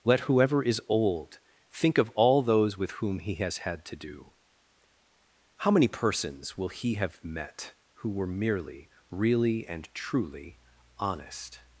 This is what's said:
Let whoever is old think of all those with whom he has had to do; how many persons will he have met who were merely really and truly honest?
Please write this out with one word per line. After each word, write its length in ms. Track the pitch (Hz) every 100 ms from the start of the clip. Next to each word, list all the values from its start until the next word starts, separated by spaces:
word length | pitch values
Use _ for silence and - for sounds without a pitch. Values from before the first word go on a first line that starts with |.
Let 180 | 113 123
whoever 420 | - 127 135 143
is 180 | 120 110 -
old 500 | 110 107 85 76 - _ _ _
think 300 | - 165 156
of 120 | 113
all 260 | - 117 139
those 340 | 120 110 107
with 160 | 95 95
whom 280 | - 107 95
he 160 | 92
has 240 | 85 92 -
had 260 | 92 82
to 100 | -
do; 380 | 76 76 71 - _ _ _ _ _ _ _ _ _ _ _ _ _
how 120 | 202
many 180 | 202 120
persons 720 | - 110 - 80 69 67 -
will 120 | 92
he 260 | - 123
have 280 | 107 92 -
met 500 | 82 80 73 - - _ _
who 140 | _ 113
were 160 | 98
merely 640 | 92 92 110 98 71 67 73 _ _
really 520 | 90 113 120 117 113 -
and 200 | 85 78
truly 680 | - - 135 85 71 76 - _ _ _ -
honest? 640 | 98 82 - - - - _ _